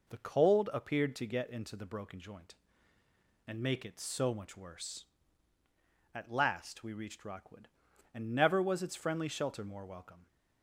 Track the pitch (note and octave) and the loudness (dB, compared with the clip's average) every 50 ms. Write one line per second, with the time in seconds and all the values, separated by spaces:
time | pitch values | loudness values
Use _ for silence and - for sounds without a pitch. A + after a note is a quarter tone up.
0 | _ _ - - - - - C#3 D#3 F#3 G#3 G#3 G3+ G3+ - C3 - - D3 D3 | _ _ -14 -12 -12 0 6 8 10 10 10 6 4 2 -2 -4 -2 0 2 2
1 | D3 C#3 B2+ - B2 G#2+ A#2+ B2 B2 - A#2+ A#2 G#2+ - - G2 G#2+ F2+ A2 G#2 | 2 0 0 -6 -6 -2 -2 -2 -2 -2 -6 -8 -8 -8 -8 -10 -8 -6 -6 -8
2 | G2+ - - F#2 F2 G#2 G2+ F2+ E2+ - - _ _ _ _ _ _ _ _ _ | -8 -8 -12 -12 -12 -12 -14 -14 -16 -20 -20 _ _ _ _ _ _ _ _ _
3 | _ _ _ _ _ _ _ _ _ - A2 A2 A#2+ C3 C3 B2 - G#2 - - | _ _ _ _ _ _ _ _ _ -8 -6 -2 0 0 0 0 -2 -12 -10 -8
4 | - - - - C3+ B2+ A#2 G#2+ F#2+ - - G2+ F#2+ F2 E2 - - - - - | -8 -6 0 2 2 2 2 -2 -6 -10 -14 -14 -14 -14 -12 -10 -10 -10 -10 -12
5 | - _ _ _ _ _ _ _ _ _ _ _ _ _ _ _ _ _ _ _ | -14 _ _ _ _ _ _ _ _ _ _ _ _ _ _ _ _ _ _ _
6 | _ _ _ A#2 - A#2 A#2 C3 C#3+ B2+ F#2+ E2+ - - - - - A2+ G#2+ G#2 | _ _ _ -10 -8 -4 2 4 4 4 2 -2 -10 -14 -14 -10 -8 -8 -6 -6
7 | A2 G#2 - - - G#2+ F#2+ F#2+ _ - - G#2 A2 - _ _ _ _ _ - | -6 -8 -10 -10 -10 -10 -10 -10 _ -18 -20 -20 -20 -20 _ _ _ _ _ -20
8 | _ _ - B2 A2+ A2 A#2 C3 D3+ D#3+ F3+ F#3+ F#3 F#3+ F#3 F3 F#3 F3 - - | _ _ -8 -6 -4 0 6 6 6 8 8 4 4 4 2 0 -2 -6 -6 -2
9 | - D#3+ D#3+ E3 D#3+ D3+ - - D3 C3+ - - G#2+ G2+ G2+ G2 G2 F#2 F#2+ F2 | -2 -2 0 0 -2 -4 -2 -2 -2 -2 -2 -6 -8 -8 -8 -10 -10 -10 -12 -12
10 | E2+ - F2+ E2+ F2 _ _ _ _ _ _ _ | -14 -16 -20 -20 -20 _ _ _ _ _ _ _